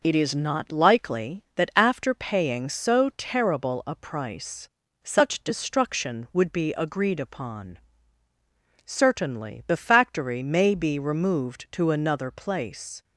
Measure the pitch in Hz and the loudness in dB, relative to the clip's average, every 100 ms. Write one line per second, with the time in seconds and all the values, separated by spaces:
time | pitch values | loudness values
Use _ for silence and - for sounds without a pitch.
0 | 165 156 147 147 151 151 - 156 170 240 | 2 2 2 0 -2 -4 -4 6 6 6
1 | - 117 113 190 _ - 175 - 226 254 | 2 -6 -6 -10 _ -2 2 4 4 2
2 | 262 240 - 202 151 120 151 - - 240 | -2 -4 -2 0 0 -2 -4 -4 2 4
3 | 277 - - 254 220 143 131 127 - 156 | 2 -2 -4 0 2 0 -2 -4 -6 -10
4 | - 151 127 95 - - - _ _ _ | -8 -6 -6 -8 -12 -14 -18 _ _ _
5 | - - - - - 226 - 269 247 - | 0 2 2 0 -6 -6 -2 -2 -2 -4
6 | 135 117 120 180 185 180 156 - 160 190 | -6 -8 -4 0 0 0 -2 -2 -4 -2
7 | 202 160 135 - 127 107 95 85 _ _ | -2 -2 -6 -8 -10 -8 -12 -16 _ _
8 | _ _ _ _ _ _ _ _ - - | _ _ _ _ _ _ _ _ -12 2
9 | 262 - 151 117 107 117 - 170 - 240 | 2 2 -4 -4 -8 -12 -2 -2 4 4
10 | 247 - 127 123 135 165 202 196 160 143 | 4 -4 -4 -4 0 4 4 2 0 0
11 | 143 156 185 165 127 - - - 165 151 | -2 0 0 0 -2 -8 -12 -2 0 2
12 | 151 143 131 - - 185 113 - - - | 0 -2 -4 -8 -4 -4 -4 -10 -14 -16
13 | _ | _